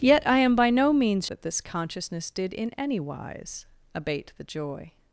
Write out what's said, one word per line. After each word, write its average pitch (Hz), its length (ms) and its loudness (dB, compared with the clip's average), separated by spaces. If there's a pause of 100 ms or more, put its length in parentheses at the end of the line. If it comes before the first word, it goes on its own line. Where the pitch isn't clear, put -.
Yet 277 240 6
I 262 140 4
am 254 160 4
by 240 160 4
no 269 220 4
means 214 340 2
that - 180 -10
this - 180 -6
consciousness 170 680 -8
did 190 220 -4
in 226 260 -4
any 269 220 -2
wise - 640 -10 (280)
abate 151 440 -6
the 147 80 -14
joy. 151 480 -10 (200)